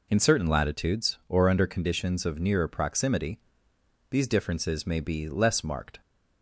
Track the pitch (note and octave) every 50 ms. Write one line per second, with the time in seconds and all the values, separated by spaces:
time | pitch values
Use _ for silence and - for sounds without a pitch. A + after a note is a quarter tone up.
0 | _ _ G#2+ G#2 - - D#3 C3 F2 D#2+ D#2 D2+ D2 D2 D2 - - E2+ F#2 A2+
1 | - - - - _ _ F2+ F#2 F#2 F#2 F#2 F#2 F#2+ F2+ - F#2+ D#2+ F2 E2+ -
2 | - F2+ F2+ E2+ - F2 D2+ D2+ E2+ G2 G2+ F#2 E2 D2+ - - D#2+ D2+ - -
3 | - C3+ A#2 E2+ - D2+ A2 _ _ _ _ _ _ _ _ _ _ _ _ _
4 | _ _ - C3+ C3+ A#2+ - G2 - - E2+ D2+ - E2+ D#2+ D2+ - F2+ E2 D#2+
5 | C#2+ - D#2+ D#2 D#2 D#2 C#2+ F2+ A2 A2+ - - - D#2 C#2+ B1 - - - -
6 | _ _ _ _ _ _ _ _